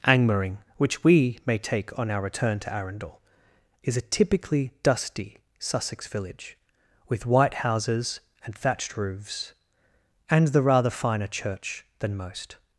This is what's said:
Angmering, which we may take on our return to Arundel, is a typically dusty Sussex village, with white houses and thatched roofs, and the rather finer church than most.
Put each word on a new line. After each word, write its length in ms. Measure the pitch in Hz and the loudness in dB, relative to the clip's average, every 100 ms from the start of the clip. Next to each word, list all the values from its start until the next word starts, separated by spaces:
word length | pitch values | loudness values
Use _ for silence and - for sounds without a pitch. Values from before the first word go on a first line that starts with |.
Angmering, 520 | - 131 117 101 95 98 _ _ | 6 6 6 2 -2 -6 _ _
which 260 | 139 - | -2 4
we 360 | 165 175 127 113 | 6 6 4 -2
may 120 | - 113 | -4 -4
take 400 | - 110 - - | -2 -4 -4 -4
on 120 | 110 | -2
our 120 | 104 | -2
return 380 | 98 - 120 101 | -4 -2 -2 -2
to 120 | - | -4
Arundel, 480 | 104 95 104 90 - _ _ _ _ _ _ | -8 -8 -10 -12 -16 _ _ _ _ _ _
is 140 | - 120 | -4 -4
a 40 | |
typically 720 | - - 202 190 - 147 131 _ | -4 0 2 2 0 -4 -4 _
dusty 540 | - 123 - - 104 _ _ _ | 0 0 -4 -10 -12 _ _ _
Sussex 480 | - 123 - - - | -6 -4 -6 -10 -10
village, 500 | 107 92 - - - _ _ _ _ _ | -8 -8 -12 -18 -20 _ _ _ _ _
with 180 | 113 | -6
white 300 | 120 123 139 | 2 4 4
houses 640 | - 123 113 107 113 117 - _ _ | 0 -2 0 0 -2 -4 -10 _ _
and 120 | - | -14
thatched 420 | - 135 113 - - | -4 -2 -2 -6 -6
roofs, 580 | 98 98 101 - - _ _ _ _ _ _ _ - | -6 -6 -10 -12 -12 _ _ _ _ _ _ _ 0
and 180 | 160 160 | 4 6
the 140 | 143 | 6
rather 280 | 135 127 120 | 6 4 4
finer 380 | - 120 110 98 | 0 -2 0 -2
church 580 | - 107 95 - - _ _ | -4 -6 -6 -10 -12 _ _
than 180 | 107 101 | -6 -4
most. 400 | 90 - - - _ | -8 -12 -16 -20 _